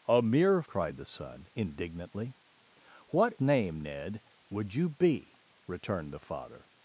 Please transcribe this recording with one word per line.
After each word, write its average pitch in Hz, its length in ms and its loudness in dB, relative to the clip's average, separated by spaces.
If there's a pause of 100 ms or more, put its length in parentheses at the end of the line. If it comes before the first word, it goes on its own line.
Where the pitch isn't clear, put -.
'A 120 160 6
mere!' 165 440 4
cried 76 320 -2
the 69 80 -10
son, 67 500 -12
indignantly. 90 760 -6 (760)
'What 220 340 2
name, 107 400 2
Ned, 76 400 -8 (260)
would 101 260 -4
you 170 140 0
be!' 156 460 0 (320)
returned 87 460 -4
the 71 60 -8
father. 62 480 -10 (180)